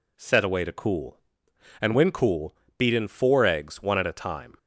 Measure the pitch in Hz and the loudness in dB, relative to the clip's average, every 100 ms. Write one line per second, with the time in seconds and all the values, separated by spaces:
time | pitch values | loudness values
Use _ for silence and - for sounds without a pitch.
0 | _ _ - 117 101 92 85 - 110 87 | _ _ 0 2 2 -2 -4 -4 -2 -2
1 | 65 _ _ _ _ _ - - 107 117 | -6 _ _ _ _ _ -20 -6 0 2
2 | 180 - 120 82 76 _ _ _ 123 117 | 2 2 0 0 -6 _ _ _ 0 0
3 | 107 - 127 139 104 80 76 - 101 98 | -4 0 2 4 4 0 -6 -8 -2 0
4 | 90 - 95 76 - - | -2 -6 -8 -8 -12 -20